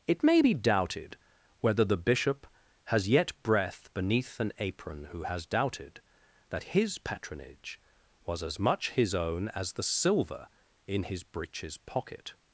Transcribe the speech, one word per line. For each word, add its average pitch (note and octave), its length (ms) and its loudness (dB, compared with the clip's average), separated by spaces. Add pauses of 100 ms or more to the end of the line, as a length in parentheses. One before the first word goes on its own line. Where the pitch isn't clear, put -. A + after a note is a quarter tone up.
It E3+ 160 2
may D#4+ 180 8
be C4 140 6
doubted G2 640 0 (420)
whether A2 240 4
the G2 140 4
bishop B2 480 0 (400)
has G#2 220 2
yet C#3+ 240 4 (120)
breath G#2 500 0
beneath G#2+ 460 -2
an A2 180 -2
apron D#2+ 540 -6
who E2+ 120 -8
has F2 220 -6
doubted - 540 -4 (500)
that - 140 -6
his G3+ 340 0
patronage - 840 -12 (460)
was E2 160 -4
as D#2+ 160 -6
much B2 340 0
his G#2 220 2
own F2 360 -2
as F#2+ 240 -8
the - 100 -6
silver B2 640 -2 (400)
in G2 160 -2
his F2+ 200 -6
breeches - 540 -10
pocket. - 560 -10 (200)